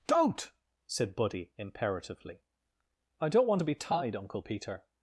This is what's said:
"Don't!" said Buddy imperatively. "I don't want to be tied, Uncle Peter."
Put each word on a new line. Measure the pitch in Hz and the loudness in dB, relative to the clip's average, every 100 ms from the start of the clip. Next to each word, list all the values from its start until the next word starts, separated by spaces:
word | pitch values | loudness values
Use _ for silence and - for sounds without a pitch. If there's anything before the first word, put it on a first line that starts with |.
| - | 4
"Don't!" | 339 302 - - _ _ _ - | 4 4 2 -10 _ _ _ -10
said | - 107 | -2 -2
Buddy | 92 107 92 87 - | 0 -2 -2 -10 -12
imperatively. | 98 - 107 92 - 90 - - _ _ _ _ _ _ _ _ | -12 -4 -2 -2 -6 -14 -14 -18 _ _ _ _ _ _ _ _
"I | 156 | 2
don't | 214 247 | 4 4
want | 196 | 2
to | |
be | 156 | 2
tied, | - - - 131 | -2 -2 0 0
Uncle | 104 98 104 | -4 -6 -8
Peter." | - 104 - 95 _ _ | -6 -6 -6 -10 _ _